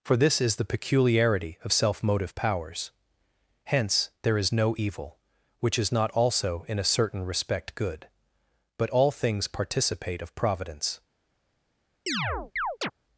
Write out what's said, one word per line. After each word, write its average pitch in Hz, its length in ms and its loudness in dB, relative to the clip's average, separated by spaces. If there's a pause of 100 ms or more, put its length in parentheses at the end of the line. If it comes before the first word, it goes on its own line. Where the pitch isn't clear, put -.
For 127 140 4
this 147 240 4
is 117 160 2
the 110 100 -2
peculiarity 113 960 2
of 101 100 -2
self - 320 0
motive 104 320 0
powers. 87 560 -4 (760)
Hence - 460 0 (100)
there 110 160 2
is 101 160 0
no 110 220 2
evil, 92 440 -6 (420)
which 117 180 0
is 107 140 0
not 110 180 2
also 117 560 0
in 107 120 -2
a 95 60 -2
certain 104 380 0
respect 92 540 -4
good; 85 320 -6 (680)
but 113 140 -2
all 135 220 4
things 107 340 -2
participate - 760 -4
of 85 140 -12
providence. 87 640 -4 (2250)